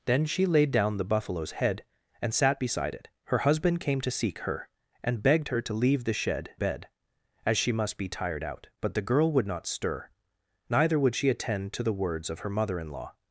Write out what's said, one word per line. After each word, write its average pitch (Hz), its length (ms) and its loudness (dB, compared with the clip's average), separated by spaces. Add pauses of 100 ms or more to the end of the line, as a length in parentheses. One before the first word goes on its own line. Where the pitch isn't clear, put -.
Then 139 200 2
she 185 220 0
laid 151 240 4
down 107 260 2
the 95 80 0
buffalo's 98 480 0
head 107 300 -2 (380)
and 113 120 -2
sat 139 260 2
beside 76 360 -2
it. - 120 -14 (180)
Her 120 140 2
husband 160 400 2
came 139 220 0
to 127 100 -2
seek - 280 -2
her, - 280 -4 (360)
and 117 200 -2
begged 151 260 4
her 120 120 0
to 110 120 -6
leave 123 300 2
the 113 100 0
shed 80 420 -2
bed, 90 340 -4 (560)
as 113 120 2
she - 160 0
must 110 240 -2
be 95 120 -4
tired 80 360 -4
out; 71 240 -10 (140)
but 101 100 -2
the 107 80 0
girl 143 320 2
would 120 140 2
not 87 180 -6
stir, - 460 -4 (580)
neither 151 300 2
would 131 160 4
she 139 160 2
attend 98 420 -2
to 117 100 -6
the 113 100 0
words 85 360 -2
of 82 120 -6
her 101 100 -6
mother 101 280 -2
in 80 120 -6
law. 64 240 -10 (160)